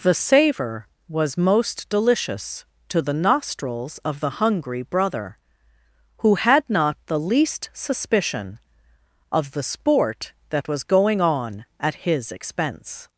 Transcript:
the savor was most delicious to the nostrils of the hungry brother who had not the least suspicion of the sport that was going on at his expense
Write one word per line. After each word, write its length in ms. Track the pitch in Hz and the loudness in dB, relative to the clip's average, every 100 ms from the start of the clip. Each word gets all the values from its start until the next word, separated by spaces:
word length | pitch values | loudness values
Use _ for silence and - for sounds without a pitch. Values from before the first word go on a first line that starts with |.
the 100 | 180 | 2
savor 720 | 170 - 269 311 - 120 113 - _ - | 2 4 6 6 0 -6 -8 -12 _ -8
was 300 | 156 151 170 | -2 -2 2
most 500 | 180 214 233 - - | 4 4 2 -8 -4
delicious 760 | 208 226 240 - 98 - - - _ _ | 0 2 0 -2 -8 -8 -14 -16 _ _
to 120 | 175 | -2
the 120 | 143 | 0
nostrils 880 | 147 185 285 - - 135 120 131 - | 0 2 2 -2 -8 -6 -6 -8 -6
of 160 | - 143 | -6 -4
the 220 | 143 - | -4 0
hungry 400 | 220 202 131 123 | 0 0 -4 -8
brother 560 | 123 180 190 123 98 - _ _ _ _ _ _ _ _ | -2 0 0 -2 -8 -14 _ _ _ _ _ _ _ _
who 180 | 220 | 2
had 280 | 196 226 285 - | 4 4 4 4
not 300 | 196 151 - - | 0 2 -2 -4
the 120 | 156 | -4
least 500 | 165 254 311 - - | 0 2 0 -2 -14
suspicion 840 | - - 262 - 214 - 120 98 104 _ _ _ _ _ _ _ | -12 -6 -6 0 0 0 -6 -8 -12 _ _ _ _ _ _ _
of 200 | 160 143 | -2 -2
the 120 | 147 | -6
sport 680 | 135 - - 294 123 110 - _ _ | -6 -2 2 2 2 -4 -14 _ _
that 200 | 147 143 | -4 -2
was 160 | 147 | -6
going 380 | - 190 202 208 | 2 4 4 2
on 440 | 170 143 117 104 - _ | 2 0 -4 -10 -16 _
at 160 | 151 - 180 | -4 -2 -2
his 240 | 151 113 | -2 -2
expense 760 | - - - 156 87 - - - | -12 -10 -4 -4 -6 -16 -18 -20